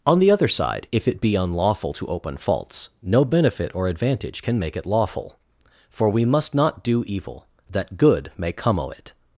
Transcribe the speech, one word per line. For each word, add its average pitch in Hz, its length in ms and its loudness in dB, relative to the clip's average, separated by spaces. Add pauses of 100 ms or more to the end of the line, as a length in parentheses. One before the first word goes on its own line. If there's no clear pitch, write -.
On 160 140 4
the 190 140 6
other 202 160 2
side, 55 440 -2
if 113 160 0
it - 140 -2
be 107 140 2
unlawful 90 580 0
to - 140 -8
open 80 320 -6
faults, - 500 -4 (140)
no 113 240 4
benefit 131 480 0
or 92 140 -2
advantage 113 540 -4
can 120 180 -2
make 82 180 -4
it 90 100 -6
lawful; 107 520 -2 (520)
for - 180 0
we 113 160 2
must 143 300 0
not 147 300 0
do 120 220 0
evil, 90 420 -8 (200)
that 95 300 -6
good 92 380 4
may 85 160 -4
come 104 260 0
o 65 120 -4
it. - 240 -18 (260)